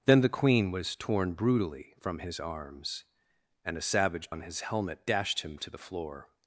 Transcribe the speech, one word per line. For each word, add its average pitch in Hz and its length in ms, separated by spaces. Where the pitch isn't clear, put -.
Then 135 160
the 127 80
queen 120 420
was 90 240
torn 95 380
brutally 92 640
from 90 200
his 87 200
arms, 73 640
and 85 140
a 80 40
savage 92 500
on 80 120
his 78 200
helmet 98 460
dashed 101 360
him 76 180
to - 120
the - 80
floor. 76 520